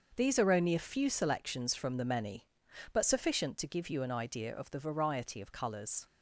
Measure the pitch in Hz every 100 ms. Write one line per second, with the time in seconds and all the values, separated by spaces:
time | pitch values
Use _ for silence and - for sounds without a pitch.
0 | _ - 262 254 190 180 175 165 - 269
1 | 277 - 160 127 - 127 123 - 131 127
2 | 123 123 104 98 _ _ _ - - -
3 | - 262 330 - 143 - 151 175 170 143
4 | 127 120 117 117 110 - 135 143 151 151
5 | 156 135 117 110 98 - 123 107 107 -
6 | - _